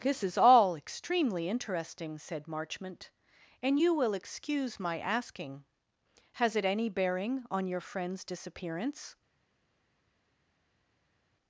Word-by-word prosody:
"This 270 -4 0
is 185 -2 -2
all 230 -8 +9
extremely 195 - -2
interesting," 170 -7 -5
said 155 0 -9
Marchmont, 160 +4 -8 0.5
"and 275 +2 +3
you 335 +3 +5
will 250 -9 +2
excuse 265 +6 -4
my 170 -4 -3
asking 180 - -4 0.7
has 235 -3 +2
it 210 -3 +1
any 220 +4 +1
bearing 195 +7 -1
on 190 0 -1
your 180 -1 -3
friend's 185 +1 -7
disappearance?" 180 - -7
190 Hz, 110 wpm, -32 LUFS, 175-245 Hz, 0.7 s, all